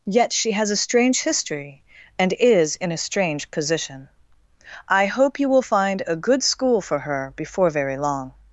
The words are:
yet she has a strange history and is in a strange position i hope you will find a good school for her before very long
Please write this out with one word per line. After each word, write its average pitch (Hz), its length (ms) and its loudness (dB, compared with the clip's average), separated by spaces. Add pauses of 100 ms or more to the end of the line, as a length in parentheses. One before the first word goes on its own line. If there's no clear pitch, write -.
yet 208 260 2
she 220 200 -2
has 208 180 0
a 202 120 -2
strange 247 380 2
history 143 640 -6 (340)
and 185 160 2
is 185 440 4
in 175 140 -4
a 160 60 -6
strange 160 540 -4
position 147 580 -6 (800)
i 196 180 4
hope 262 340 0
you 277 80 0
will 262 140 4
find 196 480 0
a 165 80 -2
good 233 260 0
school 254 400 0
for 147 180 -4
her 135 360 -6
before 170 340 0
very 139 280 -2
long 139 360 -4 (200)